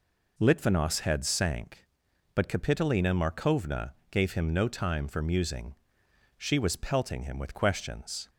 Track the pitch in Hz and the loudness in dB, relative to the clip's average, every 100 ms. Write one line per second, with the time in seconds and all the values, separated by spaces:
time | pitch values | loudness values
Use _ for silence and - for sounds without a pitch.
0 | _ _ _ _ 113 165 117 90 76 - | _ _ _ _ 4 4 4 2 2 0
1 | - 73 67 - 90 62 52 - _ _ | 0 0 0 0 0 -2 -8 -18 _ _
2 | _ _ _ - 95 92 - 147 160 110 | _ _ _ -2 0 -2 0 2 2 4
3 | 90 92 80 - 156 156 80 65 57 - | 4 2 0 0 0 0 -2 -6 -6 -12
4 | _ 101 95 - 80 85 117 - 92 80 | _ 0 0 0 0 2 0 -2 -2 -2
5 | 73 82 78 90 82 65 - - _ _ | -4 -4 0 0 0 -4 -10 -16 _ _
6 | _ _ _ _ - 147 104 - - 135 | _ _ _ _ -2 0 0 -2 -2 -2
7 | - 64 65 65 67 - 104 - - 57 | -2 -6 -6 -8 -8 0 0 0 -8 -12
8 | - - - | -10 -12 -12